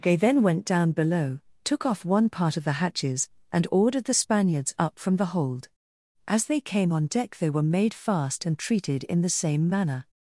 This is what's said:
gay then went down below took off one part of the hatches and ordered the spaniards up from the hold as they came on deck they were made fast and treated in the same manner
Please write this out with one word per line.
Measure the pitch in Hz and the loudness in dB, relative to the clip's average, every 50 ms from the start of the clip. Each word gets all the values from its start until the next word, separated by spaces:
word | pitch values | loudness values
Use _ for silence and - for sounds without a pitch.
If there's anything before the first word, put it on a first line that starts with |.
gay | - 180 175 | 4 2 2
then | 165 202 233 269 285 | 4 4 4 4 4
went | 220 190 165 170 - | 4 4 2 0 0
down | - 185 175 170 165 156 | 0 2 2 2 2 2
below | 165 156 160 175 175 151 131 131 139 _ - - _ _ | 2 2 2 2 0 0 -2 -4 -8 _ -20 -20 _ _
took | - 294 - - | -4 -4 -2 0
off | 269 226 - - | -2 -2 -2 -2
one | 175 190 214 226 | 0 2 2 2
part | 220 - - 180 160 151 | 2 2 0 0 0 0
of | 165 147 | 0 -2
the | 156 143 | -2 0
hatches | 143 180 175 - - - 135 127 135 - - - - - _ | 0 -2 -2 -2 -2 -4 -2 -2 -4 -6 -6 -8 -20 -10 _
and | - 175 165 - | 0 0 0 2
ordered | - 185 208 247 254 269 220 | 2 2 2 2 2 0 -2
the | - 247 | 0 -2
spaniards | - - - 220 208 202 180 160 143 135 - - - | -2 0 2 2 2 4 2 2 0 -2 -4 -2 -2
up | 170 156 _ - | -2 -2 _ -6
from | - 190 185 180 | -2 -2 0 0
the | 202 | 0
hold | 170 175 180 147 131 127 127 - _ _ _ _ _ _ _ _ _ _ _ _ | -2 0 -2 -2 -2 -4 -8 -12 _ _ _ _ _ _ _ _ _ _ _ _
as | - 202 226 - | -2 -2 -2 0
they | - 302 294 | 0 -2 -4
came | _ - 180 208 190 170 | _ -2 -2 0 0 2
on | 165 160 151 | 0 0 -2
deck | 147 - 240 247 - - - | 0 -2 -4 -4 -4 -6 -4
they | 170 156 | -4 -2
were | 143 151 | 0 0
made | 151 156 170 185 208 226 | 0 2 2 2 0 0
fast | - - - - 202 165 139 135 - - - | -2 -4 -4 -2 0 0 -2 -2 -6 -6 -4
and | 170 156 - | -4 -4 -4
treated | - - 233 202 - - 139 131 - | -2 -2 -2 -2 0 -2 -4 -4 -4
in | - 170 175 | -2 0 0
the | 175 180 | 0 0
same | - - - 160 147 147 160 170 | -2 -2 -2 0 0 0 0 0
manner | 190 196 196 147 131 127 - _ _ _ | 0 0 -2 -2 -4 -6 -8 _ _ _